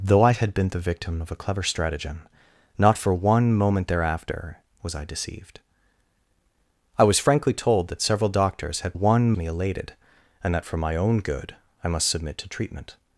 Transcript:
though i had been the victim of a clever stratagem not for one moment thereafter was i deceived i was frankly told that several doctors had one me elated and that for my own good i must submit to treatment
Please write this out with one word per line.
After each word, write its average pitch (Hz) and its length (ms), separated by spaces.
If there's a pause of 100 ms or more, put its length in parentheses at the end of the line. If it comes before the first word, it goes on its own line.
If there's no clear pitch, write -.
though 101 200
i 120 80
had 113 240
been 95 140
the 90 100
victim 85 420
of 80 100
a 82 40
clever 98 260
stratagem 80 600 (520)
not 104 220
for 98 160
one 110 400
moment 101 340
thereafter 82 720 (260)
was 82 100
i 73 100
deceived - 540 (1400)
i - 60
was 104 160
frankly 143 360
told 98 340
that - 140
several 107 280
doctors 95 520
had 95 120
one 113 440
me 82 120
elated 87 460 (500)
and 90 100
that 82 140
for 87 100
my 80 180
own 104 260
good - 340 (280)
i 87 60
must 82 220
submit 78 280
to - 100
treatment - 500 (180)